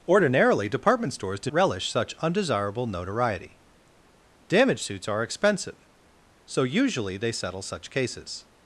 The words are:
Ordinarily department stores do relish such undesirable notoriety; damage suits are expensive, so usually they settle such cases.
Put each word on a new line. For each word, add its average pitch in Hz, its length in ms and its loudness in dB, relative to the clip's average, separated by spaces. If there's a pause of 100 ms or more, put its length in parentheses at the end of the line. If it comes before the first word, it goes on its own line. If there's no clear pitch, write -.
Ordinarily 170 600 4
department 226 460 2
stores 98 260 -6
do 131 120 -6
relish 147 380 2
such 113 300 -2
undesirable 127 680 -2
notoriety; 101 760 -4 (840)
damage 208 360 2
suits 98 240 -8
are 107 160 -2
expensive, - 640 -2 (580)
so - 180 -2
usually 131 540 0
they 113 140 -2
settle 95 320 -6
such - 260 -12
cases. - 560 -6 (200)